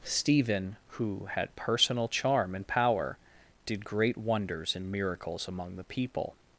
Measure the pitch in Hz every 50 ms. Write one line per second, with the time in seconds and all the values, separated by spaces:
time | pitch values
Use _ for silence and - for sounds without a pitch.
0 | - - - - - 147 147 147 127 113 104 95 95 95 110 - _ - - -
1 | 120 107 98 98 98 95 - 95 95 - - - - - 117 120 - - 127 120
2 | 117 117 - - - 131 139 127 95 92 95 95 95 - - 123 120 123 113 92
3 | 73 65 - - - - - - - - _ _ _ - 110 98 101 - 104 104
4 | 110 120 117 107 107 110 113 107 101 90 87 80 82 - - 92 95 95 98 101
5 | 98 95 87 85 - 82 82 87 - - 92 90 87 90 90 92 92 _ - 127
6 | 127 123 - - - - - _ _ _ _